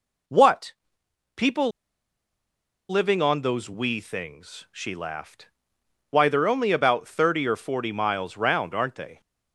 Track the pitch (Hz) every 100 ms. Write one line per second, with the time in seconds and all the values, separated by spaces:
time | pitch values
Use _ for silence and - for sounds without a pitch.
0 | _ _ _ 151 269 - - _ _ _
1 | _ _ _ - 262 262 262 - _ _
2 | _ _ _ _ _ _ _ _ - 190
3 | 190 196 147 147 135 123 104 98 123 113
4 | - 101 82 78 - - - - 107 87
5 | 82 78 76 - - _ _ _ _ _
6 | _ 143 147 143 170 262 226 156 135 123
7 | - - 165 160 131 110 - 131 117 104
8 | 107 98 92 101 117 165 92 98 127 -
9 | 78 82 _ _ _